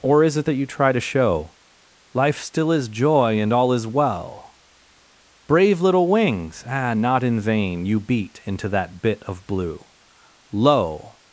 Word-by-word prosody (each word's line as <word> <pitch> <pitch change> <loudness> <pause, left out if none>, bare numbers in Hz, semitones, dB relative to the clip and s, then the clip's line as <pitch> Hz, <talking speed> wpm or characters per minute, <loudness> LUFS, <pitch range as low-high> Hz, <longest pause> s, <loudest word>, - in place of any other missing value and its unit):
Or 145 +3 +5
is 160 -1 +2
it 150 - -2
that 155 - 0
you 135 +1 -2
try 135 0 +2
to 120 - -1
show 120 - -1 0.6
Life 140 +3 +1
still 160 +1 -1
is 140 -7 0
joy 120 -1 +2
and 105 +2 0
all 125 +1 +3
is 115 -2 -1
well? 125 -6 -3 0.9
Brave 180 +4 +4
little 185 -2 +4
wings! 110 - 0
Ah, 125 -2 -2
not 125 +4 +1
in 115 -3 0
vain 100 -5 -2
You 105 +2 0
beat 110 -2 -4
into 100 +2 -6
that 90 -3 -4
bit 110 -1 -2
of 95 0 -11
blue: 95 -4 -6 0.6
Lo! 110 - +1
120 Hz, 165 wpm, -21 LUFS, 105-145 Hz, 0.9 s, Or